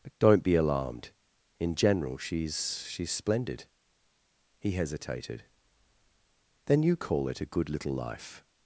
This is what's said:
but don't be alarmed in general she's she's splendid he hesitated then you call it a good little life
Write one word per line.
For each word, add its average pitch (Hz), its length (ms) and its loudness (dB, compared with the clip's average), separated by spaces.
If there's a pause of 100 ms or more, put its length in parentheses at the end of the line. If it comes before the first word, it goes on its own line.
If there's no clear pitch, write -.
but - 140 -18
don't 107 260 8
be 87 120 4
alarmed 67 560 0 (480)
in 85 160 -2
general 80 420 2
she's - 720 -6
she's - 220 -6
splendid 104 560 -4 (920)
he 104 120 -2
hesitated 71 720 -4 (1200)
then 147 160 4
you 170 140 4
call 71 320 -2
it 65 140 -6
a - 40 -4
good - 240 -2
little 73 240 -4
life 60 500 -8 (220)